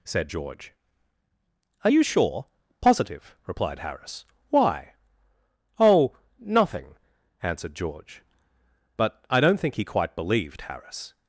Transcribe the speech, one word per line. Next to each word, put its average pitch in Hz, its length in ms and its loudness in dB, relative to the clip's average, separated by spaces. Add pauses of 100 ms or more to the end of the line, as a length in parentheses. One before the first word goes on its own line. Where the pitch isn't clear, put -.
said 80 260 -4
George. 73 460 -10 (1120)
"Are 214 60 4
you 302 140 4
sure?" 123 440 0 (340)
"Positive," - 540 0 (120)
replied 73 320 -6
Harris. - 460 -12 (260)
"Why?" 156 420 0 (840)
"Oh, 190 360 6 (240)
nothing!" 202 580 -2 (440)
answered 85 340 -6
George. 80 480 -10 (760)
But - 340 -4
I 127 100 2
don't 180 180 4
think 151 160 -4
he 110 100 -2
quite - 300 -4
believed 85 480 -4
Harris. - 520 -16 (140)